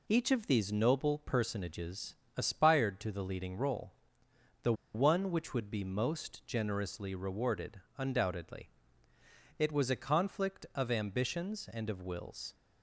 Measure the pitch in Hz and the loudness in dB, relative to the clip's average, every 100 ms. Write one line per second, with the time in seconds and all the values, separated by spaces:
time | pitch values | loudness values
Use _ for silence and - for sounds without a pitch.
0 | _ 226 - 254 - 123 98 104 113 135 | _ 2 4 0 4 4 4 4 6 6
1 | 147 147 - 127 113 107 87 - 85 95 | 2 -2 0 0 0 -2 -4 -4 -6 -6
2 | - - _ - - - 156 160 110 95 | -12 -14 _ -6 -6 4 6 6 2 -2
3 | 113 98 95 92 92 92 143 120 - _ | -6 -4 -2 -2 -4 -2 -2 -2 -8 _
4 | _ _ _ _ _ _ 123 113 _ 110 | _ _ _ _ _ _ -2 -2 _ 2
5 | 139 175 196 170 - 120 104 104 95 95 | 4 4 0 -2 -2 -6 -4 -4 -2 0
6 | 123 160 - - - 117 107 101 98 - | -2 -2 -8 -16 -4 -2 0 -2 -4 -6
7 | 98 92 95 95 123 95 85 98 _ - | -6 -4 -4 -2 -2 -2 -6 -10 _ -6
8 | 135 123 95 90 85 85 - _ _ _ | -2 2 0 -2 -8 -14 -16 _ _ _
9 | _ _ - - - - 151 147 127 131 | _ _ -20 -20 -20 -4 0 2 2 0
10 | - 156 190 - 190 - - - 123 117 | 2 2 2 -2 -4 -4 -10 -4 0 0
11 | 104 107 131 170 185 214 - 117 110 92 | 0 0 -2 -2 -4 -6 -6 -4 -4 -4
12 | 90 87 - - - - _ _ | -4 -6 -6 -12 -14 -16 _ _